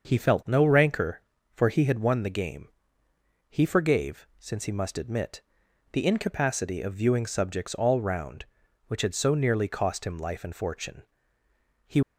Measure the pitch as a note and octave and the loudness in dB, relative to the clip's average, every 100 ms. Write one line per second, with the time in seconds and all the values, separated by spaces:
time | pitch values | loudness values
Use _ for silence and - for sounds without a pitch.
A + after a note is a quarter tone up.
0 | - B2 - G2 - C3 D3+ C#3+ D3 - | 0 0 2 2 2 2 6 6 4 2
1 | E2 - _ _ _ - A#2 - C#3+ A#2+ | -4 -4 _ _ _ 0 2 4 2 2
2 | A2+ B2+ G2 F#2+ F2 D2 C#2+ _ _ _ | 0 0 -2 -4 -4 -8 -18 _ _ _
3 | _ _ _ _ _ - D#3 F#3 D#3 A#2+ | _ _ _ _ _ 0 2 2 2 0
4 | C#2+ - - _ - A2 - G2+ F#2 - | 0 -10 -20 _ -10 -6 -4 -4 -4 -4
5 | D#2+ A2+ - - _ _ _ _ _ - | -4 -4 -4 -10 _ _ _ _ _ 0
6 | D#3+ G#3+ G3 - C#3 - F2+ F#2 G2 F#2+ | 2 0 -2 0 0 0 -4 -4 -6 0
7 | A2+ B2 A2+ - F#2 F#2 - - A#2 B2+ | 2 2 0 -2 -2 -4 -6 0 2 2
8 | G2+ F2+ C#2+ C2+ - _ _ _ _ A2+ | 0 -2 -4 -12 -18 _ _ _ _ -4
9 | G#2 - C3+ D3+ C3 A2 G#2 - F#2+ - | -2 0 0 2 2 2 0 0 -2 -2
10 | G2+ E2+ E2 E2 F2 - F2+ - - - | -8 -6 -6 -6 -8 -6 -6 -6 -10 -12
11 | _ _ _ _ _ _ _ _ _ D3 | _ _ _ _ _ _ _ _ _ 0
12 | - | 0